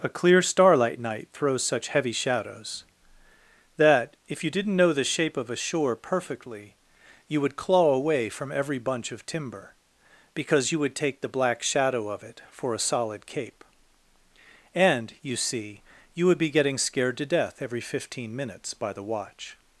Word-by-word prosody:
A - - -1
clear 180 +1 +6
starlight 180 -11 +6
night 110 -2 -7
throws 135 -4 0
such - - -1
heavy 140 -5 +1
shadows 115 -2 -3 0.9
that, 150 -1 +5
if 150 +2 -8
you 160 - 0
didn't 200 +3 -2
know 180 -2 +6
the 140 -3 0
shape 155 +3 0
of 125 -3 -5
a - - -4
shore 145 -3 -1
perfectly, 120 - -7 0.5
you 150 - -1
would 140 -1 -1
claw 180 -6 +4
away 135 -3 +1
from 140 +7 -9
every 140 -1 -2
bunch 125 -1 -4
of - - -13
timber, 125 -12 -9 0.6
because 140 -6 +1
you 165 - 0
would 140 -2 -2
take 140 -2 -3
the - - -5
black 130 -3 0
shadow 130 -6 +1
of 100 -2 -8
it - - -18
for - - -5
a - - -5
solid 110 -3 -1
cape; - - -9 1.1
and, 175 - +3
you 130 -4 -6
see, 105 -4 -3 0.3
you 175 +1 0
would 175 -2 +5
be 160 -1 +1
getting 140 -3 +2
scared 125 -1 +1
to 150 - -4
death 165 0 -1
every 120 -3 -6
fifteen 120 -2 -8
minutes 135 -4 -7
by - - -6
the 100 - -12
watch. 105 -1 -9
135 Hz, 175 wpm, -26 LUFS, 120-155 Hz, 1.1 s, clear